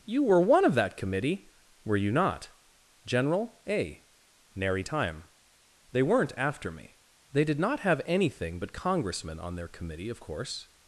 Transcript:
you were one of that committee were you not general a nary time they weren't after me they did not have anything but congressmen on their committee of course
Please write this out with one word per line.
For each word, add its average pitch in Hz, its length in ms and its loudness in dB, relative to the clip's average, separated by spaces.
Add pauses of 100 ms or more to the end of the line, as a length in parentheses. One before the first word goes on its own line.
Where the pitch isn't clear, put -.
you 254 180 0
were 190 180 6
one 294 240 8
of 214 100 6
that 104 220 2
committee 104 520 -2 (340)
were 107 140 2
you 101 140 2
not 131 380 0 (560)
general 147 640 0
a 139 380 -4 (500)
nary 95 280 0
time 92 420 -4 (680)
they 127 100 2
weren't 170 360 2
after 131 340 -4
me 78 240 -18 (360)
they 143 120 2
did 151 160 0
not 214 220 -2
have 165 240 2
anything 120 540 -2
but 90 160 -8
congressmen 95 640 -4
on 87 160 -8
their 85 120 -8
committee 85 420 -10
of 117 140 -12
course - 500 -10 (180)